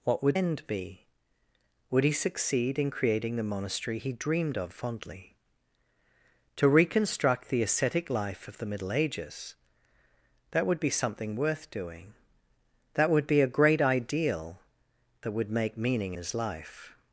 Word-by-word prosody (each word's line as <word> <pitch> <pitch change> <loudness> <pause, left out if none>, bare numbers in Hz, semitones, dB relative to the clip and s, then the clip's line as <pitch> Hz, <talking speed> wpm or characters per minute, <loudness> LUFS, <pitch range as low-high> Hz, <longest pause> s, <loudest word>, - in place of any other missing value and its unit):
What 125 0 0
would 140 +5 +4
end 175 -4 -1
be? 95 -3 -7 0.8
Would 130 +1 +4
he 150 - +5
succeed 140 -5 0
in 140 -1 +1
creating 115 -2 0
the 115 - -2
monastery 105 +2 -3
he 130 +4 -5
dreamed 155 +3 -1
of 90 +1 -6
fondly? 100 -2 -10 1.2
To 140 - +5
reconstruct 160 - +4
the 125 -3 +1
ascetic 135 +9 +1
life 100 -6 -4
of - - -15
the 115 - -6
Middle 100 -2 -5
Ages, 150 0 -3 1.0
that - - +1
would 175 -3 +1
be 150 - +1
something 110 -4 -2
worth 155 +5 -2
doing, 85 +4 -10 0.8
that 155 +2 +4
would 150 -2 +4
be 145 -1 +5
a 135 - +6
great 150 +4 +5
ideal 125 - 0 0.6
that 115 - -4
would 110 0 -3
make 110 0 -2
meaning 110 -5 -1
his 85 +2 -6
life. 105 -9 -7
120 Hz, 145 wpm, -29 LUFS, 105-150 Hz, 1.2 s, a